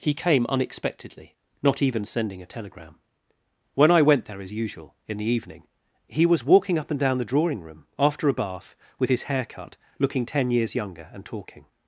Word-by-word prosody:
He 150 -1 0
came 145 -7 +2
unexpectedly, 130 -1 -5 0.3
not 140 -1 +2
even 125 -7 0
sending 105 -4 -4
a 90 - -16
telegram. 105 -3 -13 0.8
When 150 +4 +7
I 170 -2 +7
went 150 -2 +5
there 100 -2 -11
as 95 0 -11
usual 105 -9 -7
in 110 - -6
the 105 - -5
evening, 115 0 -3 0.4
he 160 +2 +2
was 170 -1 +3
walking 190 -3 +5
up 150 - -10
and 150 -3 -2
down 130 -2 +1
the - - -1
drawing 145 - 0
room, 80 -2 -17
after 145 +1 +2
a 140 - +4
bath, 95 -5 -7 0.2
with - - 0
his 125 -2 +1
hair 135 -2 -1
cut, 115 - -14 0.2
looking 135 -2 0
ten 130 0 -1
years 120 -2 +1
younger, 85 -6 -6
and - - -14
talking. - - -12
130 Hz, 195 wpm, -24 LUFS, 105-145 Hz, 0.8 s, When